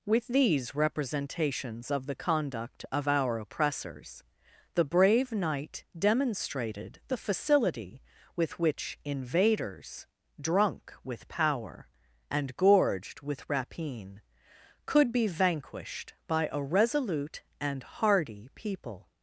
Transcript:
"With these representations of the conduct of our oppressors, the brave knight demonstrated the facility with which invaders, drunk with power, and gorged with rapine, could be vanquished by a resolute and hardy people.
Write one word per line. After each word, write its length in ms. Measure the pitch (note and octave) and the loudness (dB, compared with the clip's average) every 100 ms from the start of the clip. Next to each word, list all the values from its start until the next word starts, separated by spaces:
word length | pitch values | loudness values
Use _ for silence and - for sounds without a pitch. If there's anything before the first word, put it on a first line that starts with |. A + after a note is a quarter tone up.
"With 220 | - A3+ - | 2 0 4
these 460 | C4 B3+ C#3+ B2 | 2 4 2 0
representations 1160 | C#3+ D3+ - C3+ D3 C#3+ - D3+ - B2 A2+ A#2+ | 0 0 0 -2 -2 -2 -2 -2 -2 -6 -8 -2
of 160 | C#3 C3+ | -2 -2
the 80 | |
conduct 720 | C3+ - D#3 D3 B2 A#2 _ - | -4 0 0 0 -4 -8 _ -4
of 160 | C#3+ C#3+ | -2 2
our 300 | C#3+ C3 A2+ | 2 2 -2
oppressors, 880 | G#2+ - D3 - F2+ - - - _ _ _ _ _ | -6 -2 -2 0 -10 -12 -16 -20 _ _ _ _ _
the 100 | - | 0
brave 480 | D3 F3 F#3+ A#3 C4 | 2 6 6 4 2
knight 520 | G#3+ E3+ C#3+ D3 - _ E3 | -2 -2 -2 -6 -14 _ 0
demonstrated 1040 | G3+ A#3 C4+ G#3+ - C#3 A2+ G#2 - - _ | 2 2 0 -2 -4 -4 -4 -4 -10 -14 _
the 80 | C4+ | -6
facility 840 | - F#3+ - D4 G#3+ - F#2 B2 _ _ - - | -2 -4 4 4 4 -2 -10 -14 _ _ -10 -2
with 240 | E3 - | -2 2
which 360 | E3 - - - | 2 2 -8 -8
invaders, 1000 | D3 C#3 B2 D#3+ G#3+ G3+ A2+ F2 - - - _ _ - | -4 -4 0 2 4 2 -2 -8 -14 -16 -18 _ _ -8
drunk 520 | D3 F#3 G#3 - - - | 0 2 2 0 -14 -14
with 240 | C3 A#2 - | -10 -10 -8
power, 640 | - D#3 C3+ G#2 - - _ _ _ _ | 0 0 0 -6 -12 -18 _ _ _ _
and 260 | C#3+ C#3 - | -2 -2 2
gorged 680 | F#3+ G3+ C3 G2 - - | 6 6 4 0 -6 -10
with 260 | C#3+ C#3 - | -6 -6 -2
rapine, 720 | C#3 A#2+ - D#3+ A#2+ F#2+ G2 _ _ _ - - _ - | -4 -4 -8 -8 -8 -10 -14 _ _ _ -20 -20 _ 2
could 240 | D4 C4 | 4 4
be 160 | A#3+ A3 | 2 -2
vanquished 880 | D#3+ F#3 D#3+ - F#2+ F2+ - - _ - | 2 2 2 -6 -12 -10 -12 -14 _ -4
by 200 | D#3+ D#3+ | -2 0
a 100 | C#3+ | -4
resolute 800 | C#3 F3+ A3+ D4 B3 D#3 D3 - _ _ | 0 2 4 2 0 -2 -4 -10 _ _
and 220 | C#3+ C#3 | -4 -4
hardy 680 | - - G#3+ G3 C3+ G2+ A#2 | -8 -2 2 2 0 -10 -14
people. 540 | - G#3+ F#3+ B2+ F#2+ - _ | -10 -8 -6 -8 -12 -16 _